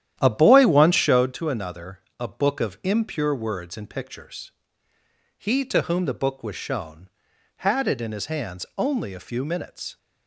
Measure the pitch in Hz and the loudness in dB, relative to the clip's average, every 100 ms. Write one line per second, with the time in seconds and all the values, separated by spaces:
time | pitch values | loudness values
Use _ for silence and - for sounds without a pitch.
0 | _ _ - - 165 269 247 143 160 175 | _ _ 0 6 8 8 8 6 6 4
1 | - 127 127 - 160 120 92 87 85 95 | 4 4 2 -2 -6 -4 -6 -8 -12 -16
2 | _ _ 117 - 143 143 110 - 185 220 | _ _ -10 0 -2 0 -6 -4 -2 -2
3 | 220 - 151 135 110 95 87 - 104 - | -2 -2 -2 -2 -4 -4 -8 -10 -8 -8
4 | 123 - - - - _ _ _ _ _ | -8 -14 -16 -16 -18 _ _ _ _ _
5 | _ _ _ _ - 269 269 165 - 175 | _ _ _ _ -2 -2 0 -2 0 -2
6 | 170 110 135 135 110 92 - 123 80 78 | -2 0 -2 -2 -8 -8 -6 -6 -6 -14
7 | 90 _ _ _ _ _ 190 254 233 127 | -20 _ _ _ _ _ -2 0 -2 -2
8 | 113 107 - 156 104 90 - - 247 262 | -4 -6 -6 -6 -6 -10 -12 -4 -2 -2
9 | 113 92 - 120 147 170 - - - - | -4 -8 -6 -6 -4 -6 -8 -12 -14 -14
10 | _ _ | _ _